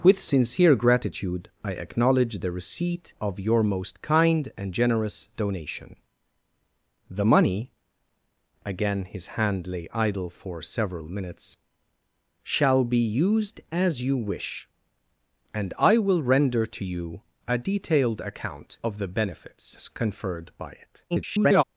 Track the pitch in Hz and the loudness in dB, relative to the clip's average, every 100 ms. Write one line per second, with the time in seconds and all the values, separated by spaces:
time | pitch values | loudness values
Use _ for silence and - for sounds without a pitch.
0 | 180 190 - 135 120 - 175 120 120 123 | 6 6 4 4 4 4 6 6 4 2
1 | 101 - 92 90 - _ 101 95 - - | 0 -4 -4 -4 -8 _ -6 -6 -6 0
2 | 123 131 123 107 92 90 - - 175 175 | 2 2 0 -2 -4 -2 -4 -2 -4 -6
3 | - _ 107 92 98 113 107 95 92 - | -10 _ -6 -4 0 2 2 0 -4 -8
4 | - 156 165 165 131 - 98 92 120 113 | 0 4 4 2 -2 -8 -6 0 2 2
5 | 107 - - - 101 95 76 - - - | 0 -4 -6 -4 -4 -4 -8 -12 -14 -20
6 | _ _ _ _ _ _ _ _ _ _ | _ _ _ _ _ _ _ _ _ _
7 | _ 95 104 165 143 95 123 _ _ _ | _ 0 4 4 4 -2 -8 _ _ _
8 | _ _ _ _ _ _ - 95 104 98 | _ _ _ _ _ _ -10 -2 0 0
9 | 92 98 - - 107 95 87 90 82 113 | -4 -6 -6 -2 0 0 -4 -8 -6 -2
10 | 110 95 90 - 95 85 - - 104 87 | -2 -2 -6 -8 -10 -8 -4 -2 -2 -4
11 | 80 98 90 87 - - _ _ _ _ | -8 -8 -8 -6 -6 -6 _ _ _ _
12 | _ _ _ _ - - 139 135 120 120 | _ _ _ _ -4 0 4 4 2 2
13 | 113 110 185 220 214 - _ 170 185 127 | 2 0 2 0 -2 -8 _ -2 -2 0
14 | 127 135 104 87 - - - _ _ _ | -2 -2 -2 -4 -6 -10 -16 _ _ _
15 | _ _ _ _ _ 107 98 - 151 233 | _ _ _ _ _ -4 -4 2 4 4
16 | 196 180 127 135 139 120 113 - 95 87 | 4 2 4 4 4 2 -2 -4 -4 -4
17 | 85 90 _ _ - 120 151 196 - 156 | -6 -10 _ _ -4 -4 -2 -4 2 2
18 | 123 107 101 - 98 73 - - 120 104 | 2 -2 -8 -8 -10 -10 -16 -6 -6 -4
19 | 95 98 104 90 - - - - - - | -4 -2 -2 -4 -16 -10 -8 -6 -8 -2
20 | 113 - 98 85 82 - 76 - - - | -4 -2 -6 -6 -10 -12 -14 -14 -20 -20
21 | _ 175 - 208 208 185 - | _ -6 -2 2 6 6 4